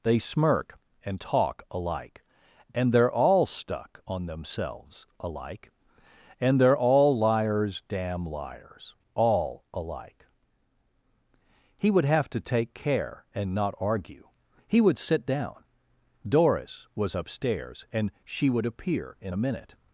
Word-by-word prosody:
They 115 0 +4
smirk 155 +7 +1 0.2
and 95 -1 -6
talk - - 0
alike. 85 -1 -6 0.5
And 125 0 +2
they're 120 0 +6
all 185 -4 +5
stuck - - -9
on 95 -1 -5
themselves 80 -2 -8
alike. - - -10 0.7
And 130 +2 +4
they're 130 +2 +7
all 135 +2 +6
liars 110 -2 +1
damn 90 -3 -4
liars, 75 -2 -11 0.2
all - - +2
alike." - - -9 1.5
He 210 - +3
would 180 -7 +4
have 155 0 +3
to - - -4
take 115 -2 -2
care - - -3
and 100 -2 -4
not 100 -1 0
argue. 105 -2 -4 0.4
He 225 - +5
would 195 -7 +6
sit 160 -1 0
down. 140 +1 -4 0.6
Doris - - +2
was - - -2
upstairs 60 -1 -5
and 110 -3 -1
she 140 - 0
would 120 -2 +1
appear 135 - -4
in 95 -2 -8
a 90 - -5
minute. 120 +2 -3
115 Hz, 130 wpm, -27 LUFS, 95-135 Hz, 1.5 s, they're